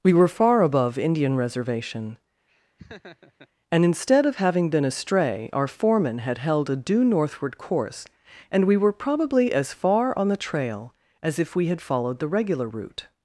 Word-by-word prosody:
We 185 -1 +6
were 175 +1 +7
far 225 +4 +4
above 135 -6 +1
Indian 150 -4 0
reservation, 120 -3 -5 1.5
and 170 +1 +5
instead 265 - +3
of 285 -5 0
having 180 -3 +1
been 155 -2 +1
astray 135 - -1
our 140 0 0
foreman 190 - 0
had 120 0 -5
held 150 -1 -1
a 135 - 0
due 200 - +1
northward 150 - 0
course, - - -5 0.4
and 195 0 +3
we 200 +1 +5
were 205 +1 +3
probably 275 +1 0
as 140 0 -1
far 225 +8 +1
on 195 0 0
the 200 0 0
trail 120 - -6 0.3
as 160 -1 -3
if 170 +1 -3
we 175 -1 +1
had 175 -1 -3
followed 125 -1 -3
the 155 - -4
regular 180 - -2
route. 110 -2 -11
160 Hz, 170 wpm, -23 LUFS, 130-200 Hz, 1.5 s, were